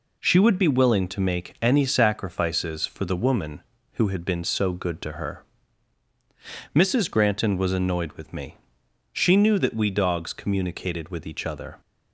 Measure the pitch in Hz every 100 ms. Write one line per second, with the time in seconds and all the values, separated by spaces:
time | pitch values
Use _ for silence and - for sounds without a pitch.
0 | _ _ - 175 220 185 180 131 127 104
1 | 92 - 95 90 - - 120 143 135 -
2 | 110 104 92 - 85 82 82 78 - -
3 | 90 90 123 123 78 78 _ _ _ -
4 | 104 95 90 87 82 - 95 90 87 80
5 | 78 73 76 78 _ _ _ _ _ _
6 | _ _ _ _ - - - 147 190 247
7 | 190 110 104 98 107 92 92 92 92 87
8 | 82 80 80 80 67 - _ _ _ _
9 | _ - - 190 214 202 135 110 104 95
10 | 92 87 82 - 101 98 92 87 92 82
11 | 78 85 78 78 85 71 69 - _ _
12 | _